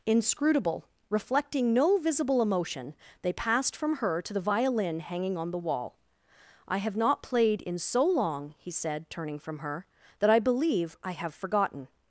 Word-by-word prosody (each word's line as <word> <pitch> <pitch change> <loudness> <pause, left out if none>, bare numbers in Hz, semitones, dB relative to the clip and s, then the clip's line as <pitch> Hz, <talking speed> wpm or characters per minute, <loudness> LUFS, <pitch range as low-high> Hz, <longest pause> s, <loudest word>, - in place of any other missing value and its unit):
Inscrutable, 230 - +2 0.2
reflecting 255 +3 +1
no 325 +12 +5
visible 300 -6 +2
emotion, 165 - -2 0.3
they 180 - -1
passed 235 +6 +1
from 310 0 -1
her 195 -11 0
to - - -8
the 200 - 0
violin 210 -4 +1
hanging 180 +2 -4
on 165 +1 -4
the 180 - -3
wall. 160 -8 -4 0.7
"I 185 - -1
have 210 +1 -3
not 230 +6 +3
played 225 -5 +2
in 175 0 -5
so 245 +9 +2
long," 160 - 0
he 180 - -11
said, 160 -1 -4
turning 155 -3 -6
from 155 +1 -9
her, 150 +4 -6 0.3
"that 210 +1 +5
I 225 - +8
believe 230 - +1
I 185 - -4
have 170 -4 -6
forgotten." 190 -9 -1
200 Hz, 170 wpm, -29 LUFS, 165-245 Hz, 0.7 s, I